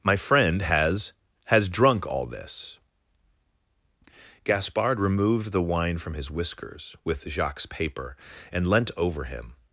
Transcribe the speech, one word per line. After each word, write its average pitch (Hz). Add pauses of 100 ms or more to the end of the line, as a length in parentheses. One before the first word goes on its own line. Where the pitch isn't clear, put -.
"My 98
friend 95
has 82 (320)
has 107
drunk 107
all 67
this." - (1600)
Gaspard 107
removed 101
the 92
wine 85
from 80
his 71
whiskers -
with 80
Jacques' 73
paper, 67 (360)
and 90
leant 113
over 82
him. 60 (160)